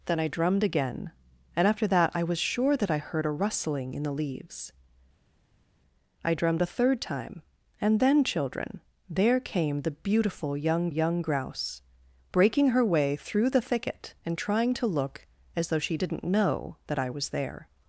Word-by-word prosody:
Then 170 Hz, -2 st, 0 dB
I 160 Hz, -, +1 dB
drummed 175 Hz, +6 st, +1 dB
again, 145 Hz, -, -1 dB, 0.4 s
and 175 Hz, +4 st, +5 dB
after 215 Hz, +1 st, +2 dB
that 175 Hz, -4 st, +4 dB
I 170 Hz, 0 st, 0 dB
was 170 Hz, -1 st, -1 dB
sure 255 Hz, -, +2 dB
that 205 Hz, -, 0 dB
I 155 Hz, -, +2 dB
heard 155 Hz, +1 st, -3 dB
a 155 Hz, -, +1 dB
rustling 150 Hz, -7 st, -2 dB
in 145 Hz, -, -5 dB
the 145 Hz, -1 st, -2 dB
leaves. 140 Hz, -2 st, -6 dB, 1.5 s
I 165 Hz, -, +2 dB
drummed 165 Hz, +1 st, +1 dB
a -, -, +4 dB
third 245 Hz, +7 st, +2 dB
time, 190 Hz, -7 st, -6 dB, 0.4 s
and 215 Hz, +1 st, +3 dB
then, 275 Hz, +2 st, +6 dB
children, 175 Hz, -, -3 dB, 0.3 s
there 220 Hz, +9 st, +4 dB
came 150 Hz, -, -2 dB
the 165 Hz, -, -2 dB
beautiful 180 Hz, -3 st, -1 dB
young 165 Hz, +3 st, 0 dB
young 165 Hz, +2 st, 0 dB
Grouse, 140 Hz, -, -3 dB, 0.5 s
breaking 225 Hz, +9 st, +5 dB
her 250 Hz, 0 st, +4 dB
way 150 Hz, -8 st, +2 dB
through 215 Hz, -, 0 dB
the 260 Hz, -2 st, +3 dB
thicket 235 Hz, +1 st, -4 dB
and 170 Hz, 0 st, -3 dB
trying 225 Hz, +6 st, +1 dB
to 240 Hz, -, -1 dB
look 140 Hz, -9 st, -3 dB, 0.3 s
as 170 Hz, 0 st, 0 dB
though 160 Hz, -, +1 dB
she 155 Hz, +2 st, -1 dB
didn't 185 Hz, -, -4 dB
know 200 Hz, +2 st, 0 dB
that 150 Hz, -2 st, -3 dB
I 130 Hz, -1 st, -1 dB
was 140 Hz, +2 st, -4 dB
there." 140 Hz, -, -5 dB
170 Hz, 175 wpm, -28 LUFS, 150-215 Hz, 1.5 s, then